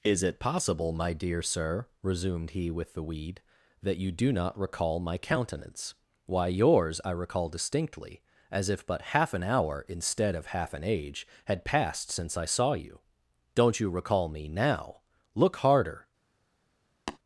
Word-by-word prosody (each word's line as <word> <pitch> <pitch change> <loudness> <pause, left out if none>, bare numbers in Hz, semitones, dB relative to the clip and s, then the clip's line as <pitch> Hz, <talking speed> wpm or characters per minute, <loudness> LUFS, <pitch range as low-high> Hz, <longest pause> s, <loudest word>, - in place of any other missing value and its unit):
"Is 100 -3 +4
it 90 - 0
possible, 80 +1 0
my 85 +1 -1
dear 85 +1 -3
sir," 85 +8 -1
resumed 90 -3 -2
he 90 -4 -3
with 85 0 -6
the 80 - -5
weed, 80 +2 -8 0.4
"that 95 -3 0
you 95 0 -2
do 120 +10 +2
not 95 -3 -1
recall 85 -4 -1
my 85 0 -3
countenance? 120 +5 -3 0.3
why 90 -1 +1
yours 90 -4 +5
I 95 - -4
recall 90 0 -3
distinctly 140 - -3 0.3
as 95 +1 -1
if 100 - -2
but - - -4
half - - +4
an - - -2
hour, 70 -2 +1
instead 95 +5 +1
of 80 -3 -6
half - - -4
an 75 - -7
age, 75 -8 -3 0.2
had - - -2
passed - - +1
since - - -3
I - - -2
saw - - +4
you. - - -6 0.5
Don't 120 -2 +5
you 105 - +2
recall 90 0 +1
me, 75 -1 -10
now? 75 - 0 0.3
Look 185 +2 +5
harder." 140 0 +4
90 Hz, 165 wpm, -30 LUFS, 80-100 Hz, 0.5 s, yours